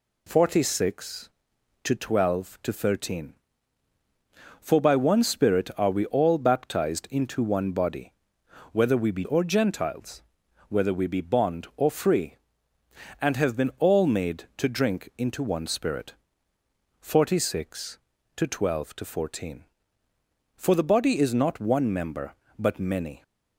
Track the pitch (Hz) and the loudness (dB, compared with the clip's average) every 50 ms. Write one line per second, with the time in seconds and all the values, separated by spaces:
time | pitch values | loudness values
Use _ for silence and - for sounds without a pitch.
0 | _ _ _ _ _ - - 156 170 165 - 170 135 - - - 98 92 - - | _ _ _ _ _ 0 4 4 4 4 4 0 0 2 0 0 -2 -2 -2 -6
1 | - - - - - - _ _ _ _ _ _ _ _ _ _ _ - 123 - | -16 -16 -16 -16 -18 -20 _ _ _ _ _ _ _ _ _ _ _ -2 -2 -2
2 | - - 110 104 95 90 90 90 92 - - _ - - 110 - - 104 101 92 | -2 0 2 2 4 2 2 -2 -4 -10 -18 _ -6 -6 -6 -2 0 0 0 -2
3 | - - 95 85 76 67 - _ _ _ _ _ _ _ _ _ _ _ _ _ | -4 -8 -8 -8 -8 -12 -16 _ _ _ _ _ _ _ _ _ _ _ _ _
4 | _ _ _ _ _ _ _ - - - - _ _ - 160 156 139 151 143 135 | _ _ _ _ _ _ _ -20 -20 -20 -20 _ _ 2 2 4 6 4 4 4
5 | 127 151 196 233 233 - - - 139 113 92 92 95 - - - 104 98 95 101 | 4 4 4 2 2 0 0 2 2 4 4 2 0 -2 -4 0 0 0 2 0
6 | 104 - - 135 151 165 170 156 123 127 127 127 - _ - 95 78 78 82 - | -2 0 0 2 2 2 2 2 2 2 0 0 -2 _ -4 -2 -2 -2 -4 -6
7 | - - 135 139 135 127 - - 120 107 104 95 95 98 90 92 90 87 - 65 | -10 -6 -4 -4 -4 -4 -2 -2 0 0 0 0 0 -2 -2 0 -2 -2 -4 -8
8 | 64 - _ _ _ _ _ _ _ _ - - - - - 107 117 120 131 120 | -14 -16 _ _ _ _ _ _ _ _ -20 -20 -20 -6 0 0 2 2 2 2
9 | 110 110 92 92 90 - 139 165 180 170 175 214 220 208 - - 85 78 - - | 2 0 -2 -2 -4 -2 0 -2 0 0 0 0 0 0 -2 -2 -6 -6 -6 -8
10 | - - - - _ _ _ _ _ _ _ _ - _ 104 101 95 101 95 90 | -16 -18 -20 -20 _ _ _ _ _ _ _ _ -14 _ 0 2 2 2 2 0
11 | 92 90 90 92 87 85 123 123 110 92 85 85 92 - _ - 139 151 - - | -2 -2 -2 -4 -2 0 0 2 2 0 -2 -8 -12 -14 _ -2 -2 -2 -2 0
12 | - 196 170 107 80 73 - _ _ _ _ _ _ _ _ _ _ _ _ - | 0 2 2 2 0 -4 -12 _ _ _ _ _ _ _ _ _ _ _ _ -20
13 | - - - _ 139 143 131 123 151 131 113 117 131 131 - _ 160 180 196 202 | -20 -20 -12 _ -2 -2 0 2 0 0 0 0 -2 -2 0 _ 4 4 4 4
14 | 190 151 110 98 90 87 82 82 - _ _ - - 135 120 - 135 113 95 87 | 4 4 2 2 0 -2 -4 -6 -14 _ _ -2 -2 -2 0 0 0 0 0 -4
15 | - - _ - 127 123 - - 139 110 87 80 80 - - - - 85 73 64 | -8 -14 _ -4 -4 -4 -4 -4 -4 -4 -4 -4 -4 -6 -8 -6 -4 -4 -4 -6
16 | - - - _ _ _ _ _ _ _ _ _ _ _ _ _ _ _ _ _ | -8 -12 -20 _ _ _ _ _ _ _ _ _ _ _ _ _ _ _ _ _
17 | - - - 156 151 - 180 175 - - - 85 78 _ - - - - - _ | -12 2 2 2 4 4 0 -2 -2 -2 -4 -6 -8 _ -12 -14 -14 -14 -14 _
18 | _ _ _ _ _ _ _ - - - - - 101 90 82 78 76 - - - | _ _ _ _ _ _ _ -4 -4 -4 -2 -2 0 0 0 -2 -6 -8 -10 -12
19 | 101 - - 87 80 78 - - - 82 71 67 - _ _ _ _ _ _ _ | -12 -8 -6 -6 -6 -6 -8 -12 -12 -12 -12 -14 -20 _ _ _ _ _ _ _
20 | _ _ _ _ _ _ _ _ _ _ _ _ - - 185 165 160 147 202 233 | _ _ _ _ _ _ _ _ _ _ _ _ 2 2 4 4 4 4 4 4
21 | - 277 - 131 147 127 117 120 135 165 - - 107 107 127 143 139 113 95 90 | 4 2 2 4 2 2 4 2 2 2 0 -2 0 0 2 2 2 2 0 0
22 | 85 82 71 73 69 - - _ _ _ _ - 107 107 - - 95 92 98 92 | -2 -4 -6 -8 -8 -8 -12 _ _ _ _ -2 -2 -2 0 0 -4 -2 -2 -2
23 | 85 76 71 - _ _ _ _ _ _ _ | -4 -6 -10 -14 _ _ _ _ _ _ _